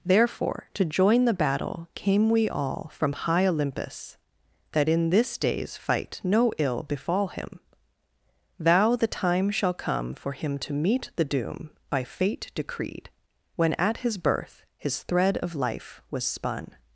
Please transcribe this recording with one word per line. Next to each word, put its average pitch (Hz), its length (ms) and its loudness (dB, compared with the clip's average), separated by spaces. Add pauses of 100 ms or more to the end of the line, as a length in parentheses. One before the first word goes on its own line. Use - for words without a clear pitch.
Therefore, - 680 2
to 190 120 2
join 208 400 4
the 240 80 4
battle, 156 600 -2
came 202 340 2
we 226 200 2
all 139 440 -4
From 143 200 0
high 175 320 0
Olympus, - 720 -2 (540)
that 151 180 2
in 165 200 2
this 214 280 2
day's - 400 -2
fight - 460 -4
No 220 340 2
ill 131 260 0
befall 175 440 -2
him; - 320 -10 (1000)
thou 185 360 4
the 190 120 2
time 185 440 0
shall 185 220 0
come 123 420 -4
For 139 180 -6
him 143 260 -4
to - 140 -6
meet 180 420 0
the 160 100 2
doom, 135 460 -4 (180)
by 131 140 -2
fate - 520 -4
decreed, - 540 -8 (460)
When 160 180 2
at 214 240 -2
his 226 200 -2
birth - 460 -2 (140)
his - 260 -4
thread 185 340 2
of 170 180 -4
life 123 540 -6
was 127 160 -4
spun. - 500 -6 (200)